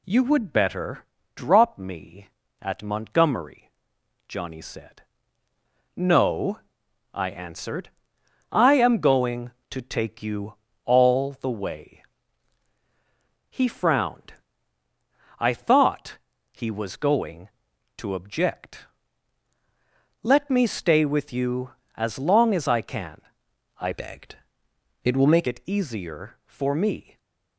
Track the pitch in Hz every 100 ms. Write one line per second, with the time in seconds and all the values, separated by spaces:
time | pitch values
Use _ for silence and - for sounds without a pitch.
0 | - 220 247 294 202 110 95 95 82 135
1 | _ _ _ - 123 202 226 - 95 87
2 | 76 90 104 _ _ _ 98 95 104 107
3 | 107 165 160 107 73 - _ _ _ _
4 | _ _ _ 101 87 80 - - 73 -
5 | _ _ _ _ _ _ _ _ _ -
6 | 180 151 98 82 135 214 _ _ _ _
7 | _ - 95 87 90 80 - 147 - _
8 | _ _ _ _ _ 185 247 285 240 226
9 | 143 131 123 120 123 _ _ 131 120 117
10 | 113 - 107 104 101 - _ _ - 127
11 | 127 127 139 139 135 110 95 78 76 -
12 | _ _ _ _ _ _ _ _ _ _
13 | _ _ _ _ _ - 254 - 170 135
14 | 85 - - - _ _ _ _ _ _
15 | _ _ _ - 120 123 - 269 262 -
16 | - - _ _ _ - 113 104 98 -
17 | 143 135 80 82 92 _ _ _ _ -
18 | 104 92 98 - 175 - - - - _
19 | _ _ _ _ _ _ _ _ _ _
20 | _ _ 220 285 - 254 240 - - 156
21 | 147 147 - 123 123 123 127 _ _ -
22 | 113 - 143 208 233 190 147 120 - 117
23 | 85 76 _ _ _ _ _ _ 92 -
24 | 52 98 - - _ _ _ _ _ _
25 | 123 131 139 170 165 120 - 202 156 110
26 | 85 76 104 _ _ _ 139 143 208 98
27 | _ _ _ _ _